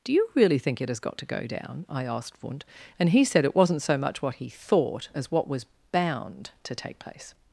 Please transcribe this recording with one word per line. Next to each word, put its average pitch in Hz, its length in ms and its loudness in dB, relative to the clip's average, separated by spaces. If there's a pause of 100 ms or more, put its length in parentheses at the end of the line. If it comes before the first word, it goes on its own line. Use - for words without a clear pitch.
"Do 254 100 -2
you 427 200 4
really 190 260 6
think 131 220 -2
it 127 80 -4
has 120 100 -6
got - 200 -8
to - 60 -14
go - 220 -8
down?" 127 440 -10
I 131 160 -6
asked 117 380 -8
Wundt, - 220 -10 (340)
and 175 100 4
he 254 160 6
said 156 200 2
it 139 100 0
wasn't 175 280 4
so 147 140 2
much 139 260 -4
what 135 140 -4
he 113 120 -10
thought - 680 0
as 139 160 -8
what 165 180 -2
was 135 180 -6 (240)
bound 175 600 -4 (120)
to - 120 -10
take - 240 -12
place. - 360 -18 (180)